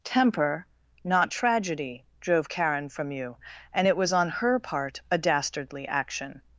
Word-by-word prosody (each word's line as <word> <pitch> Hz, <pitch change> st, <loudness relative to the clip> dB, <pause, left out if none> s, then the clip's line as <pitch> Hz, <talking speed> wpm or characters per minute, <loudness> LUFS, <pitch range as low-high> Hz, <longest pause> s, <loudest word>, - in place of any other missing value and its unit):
Temper, 180 Hz, -, +2 dB, 0.4 s
not 180 Hz, 0 st, +3 dB
tragedy, 160 Hz, -, -1 dB, 0.2 s
drove 165 Hz, -4 st, +1 dB
Karen 150 Hz, -4 st, 0 dB
from 140 Hz, +1 st, -6 dB
you 125 Hz, -3 st, -7 dB, 0.4 s
and 185 Hz, +1 st, +3 dB
it 190 Hz, -, +5 dB
was 185 Hz, -1 st, +2 dB
on 175 Hz, -1 st, +4 dB
her 245 Hz, +9 st, +2 dB
part 140 Hz, -, -5 dB
a 175 Hz, -, +4 dB
dastardly 145 Hz, -3 st, -1 dB
action. 135 Hz, 0 st, -3 dB
155 Hz, 145 wpm, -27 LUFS, 140-185 Hz, 0.4 s, it